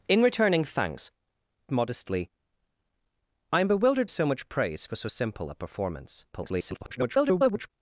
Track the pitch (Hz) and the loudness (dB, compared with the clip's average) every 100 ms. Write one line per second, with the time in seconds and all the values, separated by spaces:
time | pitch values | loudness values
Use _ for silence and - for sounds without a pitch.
0 | - 196 247 240 214 170 147 - 92 67 | 4 4 6 4 4 4 2 -2 -2 -4
1 | - _ _ _ _ _ _ 127 120 120 | -12 _ _ _ _ _ _ 0 0 -4
2 | - 95 87 _ _ _ _ _ _ _ | -2 -2 -2 _ _ _ _ _ _ _
3 | _ _ _ _ _ 170 190 202 247 262 | _ _ _ _ _ 0 2 4 4 2
4 | 226 - 151 139 - - 101 78 - 113 | -2 0 0 0 -4 -2 -2 -4 -8 -6
5 | 110 - 113 - 78 73 90 - 98 76 | -6 -4 -4 -4 -10 -8 -10 -4 -4 -4
6 | - - _ - - 92 - - - - | -12 -16 _ -12 -4 -4 -4 -10 -12 -4
7 | 123 269 285 185 262 196 - _ | 0 2 2 4 2 0 -8 _